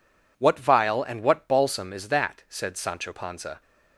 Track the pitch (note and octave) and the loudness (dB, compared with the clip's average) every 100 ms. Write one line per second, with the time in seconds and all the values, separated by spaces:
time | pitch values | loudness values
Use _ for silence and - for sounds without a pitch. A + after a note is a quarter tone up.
0 | _ _ _ _ C#3 - C3+ B2 G#2+ A2+ | _ _ _ _ 2 2 4 4 4 0
1 | C#3 A#2 A#2 D#3+ _ C3 C#3 - F#2+ G2 | -4 -2 2 2 _ 2 2 -2 -8 -10
2 | G#2 C#3+ A2+ - _ - G2 - G2+ F2 | -2 -2 -2 -6 _ -8 -8 -6 -8 -6
3 | - - F2+ F2 D#2+ - _ _ _ | -10 -10 -12 -10 -12 -14 _ _ _